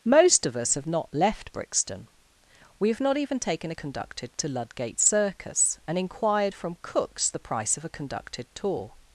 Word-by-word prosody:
Most 310 - +8
of 130 - -6
us 120 0 +3
have 145 +1 -6
not 165 -1 -2
left 195 +9 0
Brixton. - - -2 0.7
We 205 +3 +3
have 230 - -1
not 275 +1 +2
even 280 -2 -2
taken 170 -8 -3
a 165 - -7
conducted 135 -5 -10
to 160 - -2
Ludgate 120 -2 -6
Circus 210 -3 +4
and 160 +3 -2
inquired 200 +2 0
from 175 -3 -9
Cook's - - 0
the - - -8
price 110 -1 -1
of 145 - -14
a - - -7
conducted 145 -3 -10
tour. - - -5
170 Hz, 175 wpm, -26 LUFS, 145-210 Hz, 0.7 s, Most